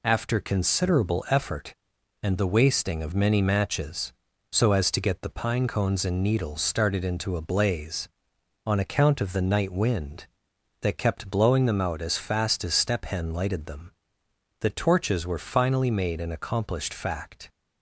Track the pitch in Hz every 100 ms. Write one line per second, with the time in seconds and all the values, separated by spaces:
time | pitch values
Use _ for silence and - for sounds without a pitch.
0 | 113 113 - 110 - 98 85 - 180 160
1 | 90 90 - 139 - 76 - - _ _
2 | _ _ 104 95 95 107 135 - - 80
3 | 80 92 104 107 95 101 104 - 76 -
4 | - _ _ _ _ - 113 98 95 -
5 | 95 90 - - 117 123 127 110 98 95
6 | 92 90 98 110 80 78 - - 104 95
7 | 92 87 - 87 80 95 104 85 76 -
8 | - _ _ _ _ _ - 104 95 -
9 | 147 143 98 92 92 104 95 92 113 107
10 | 73 69 - _ _ _ _ _ 107 -
11 | 120 - 92 101 113 131 127 101 92 80
12 | 80 - - 110 110 - 87 - - 120
13 | - 90 82 82 98 92 73 73 87 _
14 | _ _ _ _ _ _ 110 - - 175
15 | - 92 85 82 - 127 127 131 131 104
16 | 92 82 85 82 - 117 - 82 - -
17 | 95 76 - - - _ _ _